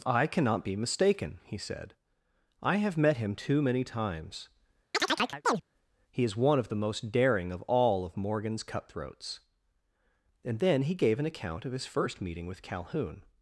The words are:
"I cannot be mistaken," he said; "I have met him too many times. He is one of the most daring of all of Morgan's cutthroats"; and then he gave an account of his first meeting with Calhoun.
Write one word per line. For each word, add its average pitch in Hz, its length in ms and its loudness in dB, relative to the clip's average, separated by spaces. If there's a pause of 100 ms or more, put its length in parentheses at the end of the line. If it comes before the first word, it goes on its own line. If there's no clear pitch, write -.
"I 127 220 2
cannot 113 380 0
be 95 100 -4
mistaken," 117 680 0
he - 140 -10
said; - 360 -10 (680)
"I 165 140 2
have 208 200 -2
met 151 200 4
him 104 180 -2
too 143 260 2
many 127 220 2
times. 101 680 -6 (1600)
He 123 140 2
is 107 120 0
one 139 220 6
of 104 100 0
the 113 60 -4
most 107 360 -2
daring 110 400 4
of 90 120 -6
all 113 420 2
of 85 120 -8
Morgan's 107 460 -2
cutthroats"; - 760 -10 (1040)
and 113 140 -4
then 143 240 4
he 165 120 0
gave 120 240 4
an 147 80 -2
account 87 380 -6
of 127 80 -6
his 127 140 -6
first - 340 -4
meeting 85 260 -6
with 92 160 -10
Calhoun. 101 600 -6 (180)